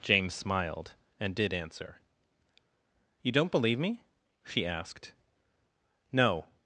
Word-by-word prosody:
James 95 -4 +5
smiled, 95 -5 -3 0.2
and 100 -3 -3
did 105 -1 +1
answer. 85 -3 -7 1.2
"You 125 - 0
don't 150 +7 +4
believe 115 +1 +3
me?" 220 +9 -2 0.4
she - - -1
asked. - - -7 1.0
"No!" - - +4
105 Hz, 110 wpm, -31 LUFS, 95-130 Hz, 1.2 s, James